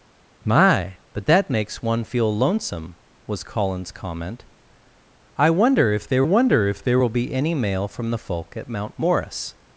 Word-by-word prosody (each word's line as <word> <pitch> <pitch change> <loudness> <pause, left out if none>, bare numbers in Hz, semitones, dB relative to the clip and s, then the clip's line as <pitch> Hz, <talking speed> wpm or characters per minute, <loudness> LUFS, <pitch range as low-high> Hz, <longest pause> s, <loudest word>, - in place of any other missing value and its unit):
"My! 90 0 +4 0.2
but 105 -1 -8
that 185 +5 +5
makes 110 -1 -3
one 115 0 -1
feel 110 -3 -1
lonesome," 90 - -2 0.3
was - - -5
Colin's 95 -2 -4
comment. 85 +5 -9 0.9
"I 150 +3 +5
wonder 200 - +4
if 105 - -4
there 130 0 +3
wonder 195 - +4
if 100 - -4
there 125 0 +3
will 125 -2 +2
be 120 +3 -2
any 155 +6 0
mail 100 -6 -1
from 115 +3 -6
the 115 - -1
folk 85 -5 -8
at - - -9
Mount 105 -2 -6
Morris." - - -2
115 Hz, 165 wpm, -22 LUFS, 95-130 Hz, 0.9 s, that